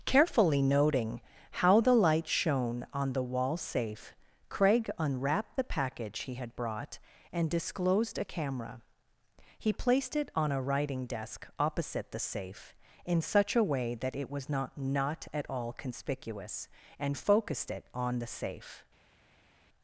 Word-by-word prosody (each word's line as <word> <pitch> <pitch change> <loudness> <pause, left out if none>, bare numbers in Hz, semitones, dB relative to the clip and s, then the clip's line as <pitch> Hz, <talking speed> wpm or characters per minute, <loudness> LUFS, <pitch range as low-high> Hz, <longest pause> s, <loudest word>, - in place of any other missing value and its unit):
Carefully 220 - +6
noting 135 -4 +3 0.3
how 185 +4 +7
the 250 +2 +6
light 165 -8 +5
shone 125 -8 +1
on 140 -2 -1
the 130 -1 0
wall 130 +3 0
safe, 115 -10 -4 0.4
Craig 215 +4 +4
unwrapped 150 - -1
the 265 - +1
package 130 - -4
he 130 - -6
had 120 -2 -8
brought 115 -3 -5 0.3
and 165 -2 0
disclosed 185 +5 +1
a - - -1
camera. 130 - -5 0.8
He 215 - +1
placed 255 +4 +1
it 295 -1 -1
on 155 -2 +2
a 135 -1 0
writing 140 -1 -1
desk 110 -2 -7
opposite - - -1
the - - -6
safe, 95 -1 -6 0.3
in 175 -2 +2
such 205 +5 +3
a 235 - +6
way 125 - 0
that 130 +3 -4
it 140 0 -5
was 140 -1 -6
not 135 -2 -3
not 140 +2 -1
at 150 -2 -2
all 120 -3 -4
conspicuous, 120 -6 -6 0.3
and 140 0 -2
focused 210 +2 +2
it - - -6
on 125 0 -1
the 120 - -5
safe. - - -8
140 Hz, 150 wpm, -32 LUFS, 125-175 Hz, 0.8 s, how